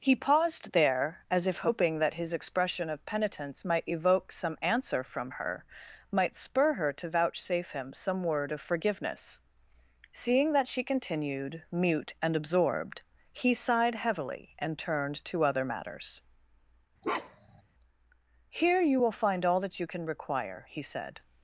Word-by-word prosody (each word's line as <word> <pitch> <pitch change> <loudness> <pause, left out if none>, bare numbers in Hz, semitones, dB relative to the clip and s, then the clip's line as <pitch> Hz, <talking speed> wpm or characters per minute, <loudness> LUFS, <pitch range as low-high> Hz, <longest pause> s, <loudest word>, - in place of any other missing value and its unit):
He 265 -1 +6
paused 310 +6 +3
there, 150 -2 +3
as 180 0 +3
if 185 -2 0
hoping 170 -9 +1
that 155 0 +2
his 170 0 -2
expression 180 0 0
of 155 -2 -7
penitence 195 -10 -3
might 170 -2 0
evoke 180 +3 +2
some 165 -2 0
answer 245 +4 +1
from - - -7
her, - - -6 0.5
might - - +1
spur 290 +4 +3
her 150 - 0
to 170 +4 -6
vouchsafe 175 +1 +1
him 135 -2 -7
some 185 -1 0
word 150 -4 -1
of 150 - -4
forgiveness. 180 +6 -1 0.7
Seeing 270 +6 +3
that 275 -3 +4
she 255 0 0
continued, 160 - -3
mute 175 -3 0
and 160 0 0
absorbed, 165 +3 +1 0.3
he 250 -1 +2
sighed 235 0 +5
heavily, 220 - -4
and 155 +2 -4
turned 145 -2 -3
to 165 -4 +1
other 130 -2 +1
matters. - - -3 2.3
"Here 355 +3 +3
you 275 -6 +4
will 235 -2 +4
find 195 -4 0
all 180 +1 +4
that 190 -1 -6
you 175 - -2
can 165 0 -8
require," 160 -2 -5
he - - -8
said. - - -3
175 Hz, 150 wpm, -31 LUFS, 155-230 Hz, 2.3 s, He